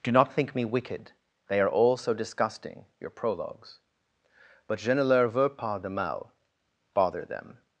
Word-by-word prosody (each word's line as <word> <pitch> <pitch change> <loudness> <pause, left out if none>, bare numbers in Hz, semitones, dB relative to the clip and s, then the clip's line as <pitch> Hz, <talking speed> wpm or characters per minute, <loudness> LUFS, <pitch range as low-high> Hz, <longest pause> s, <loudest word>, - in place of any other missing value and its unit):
Do 120 - -1
not 130 +2 +6
think 140 -2 -1
me 125 -2 0
wicked; 120 +2 -5 0.4
they 100 - +1
are 95 - +4
all 125 +2 +5
so 125 - -2
disgusting, 110 0 -5
your - - -11
prologues, - - -6 0.9
but 110 - -3
je 120 +4 +1
ne 140 - +3
leur 130 -2 +5
veux 130 +5 +2
pas 115 -7 -5
de 95 +1 -8
mal, 100 0 -5 0.6
bother - - +2
them. - - -12
120 Hz, 170 wpm, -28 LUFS, 110-130 Hz, 0.9 s, not